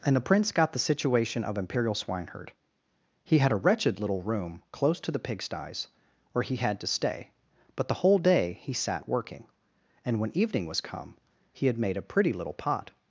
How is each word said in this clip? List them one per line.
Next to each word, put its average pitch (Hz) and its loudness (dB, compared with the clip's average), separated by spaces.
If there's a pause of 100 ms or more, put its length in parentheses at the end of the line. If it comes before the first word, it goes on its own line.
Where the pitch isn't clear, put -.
And 135 4
the 127 4
Prince 202 4
got 160 2
the - -4
situation 123 2
of 104 -2
Imperial 110 0
Swineherd. - -6 (720)
He 160 4
had 135 6
a 110 2
wretched 113 2
little 101 0
room 90 -4
close 160 0
to - -6
the 143 -4
pigsties; 87 -6 (440)
where 123 0
he 131 -4
had 104 -2
to - -8
stay, - -4 (440)
but 135 -2
the - 0
whole 196 4
day 151 2
he 131 -6
sat 95 -4
working, 120 -4 (560)
and 117 0
when 107 -2
evening 196 0
was - -6
come - -10 (360)
he - 0
had 117 2
made 98 0
a 95 -4
pretty 185 2
little 85 -6
pot. - -4 (180)